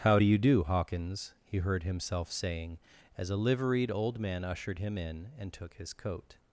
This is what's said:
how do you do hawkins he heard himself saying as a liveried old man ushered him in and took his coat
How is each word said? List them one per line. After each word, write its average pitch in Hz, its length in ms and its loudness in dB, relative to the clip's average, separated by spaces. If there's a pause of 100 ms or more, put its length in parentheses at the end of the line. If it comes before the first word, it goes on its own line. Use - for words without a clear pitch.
how 107 160 6
do 104 80 8
you 104 160 8
do 117 240 6
hawkins 90 680 -2 (120)
he - 120 -6
heard 92 260 0
himself 87 480 -4
saying 82 480 -6 (380)
as 92 140 -4
a 101 60 0
liveried 123 540 2
old 110 300 -2
man 92 240 -2
ushered 90 340 -4
him 104 180 -4
in 85 400 -6
and 98 160 -10
took - 220 -14
his - 180 -12
coat - 440 -10 (160)